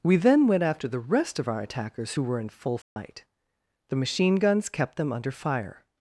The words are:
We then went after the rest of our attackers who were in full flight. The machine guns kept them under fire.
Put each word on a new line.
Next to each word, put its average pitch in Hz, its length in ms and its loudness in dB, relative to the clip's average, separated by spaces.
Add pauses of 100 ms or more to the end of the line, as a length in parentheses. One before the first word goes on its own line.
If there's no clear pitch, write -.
We 180 140 6
then 262 300 6
went 190 160 4
after 156 240 -2
the 123 120 -4
rest 196 380 -2
of 135 100 -2
our 110 140 -2
attackers 113 540 -8
who 143 100 -2
were 123 160 -2
in 110 100 -6
full 120 280 -6
flight. - 500 -14 (640)
The 135 60 -4
machine 185 400 2
guns 202 340 2
kept - 280 -4
them 151 160 -2
under 120 180 -4
fire. 127 560 -6 (140)